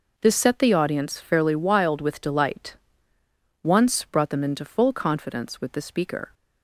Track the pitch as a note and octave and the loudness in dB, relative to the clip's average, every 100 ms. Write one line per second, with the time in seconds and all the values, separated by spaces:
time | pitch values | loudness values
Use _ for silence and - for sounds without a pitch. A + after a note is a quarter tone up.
0 | _ _ A3 - B3 B3 A#3+ F3 D3+ D3 | _ _ 2 4 0 2 2 4 2 0
1 | C#3+ - - E3 D#3 D3+ F3+ G#3 E3+ C#3+ | -4 -10 -2 2 2 0 0 2 2 -2
2 | D3 - D3+ D3 C#3 - - - _ _ | -4 -4 -4 0 0 -2 -16 -20 _ _
3 | _ _ _ _ _ _ D#3 G3 B3 - | _ _ _ _ _ _ 2 4 4 0
4 | - D#3 D3+ C#3+ C#3+ C#3 D3 - B3+ B3+ | -2 -2 0 -2 -4 -6 -6 0 0 0
5 | E3 D3+ - A#2+ A#2 - B2+ - - - | -2 -2 -4 -10 -10 -10 -8 -8 -6 -6
6 | A2+ - - _ _ _ | -6 -8 -12 _ _ _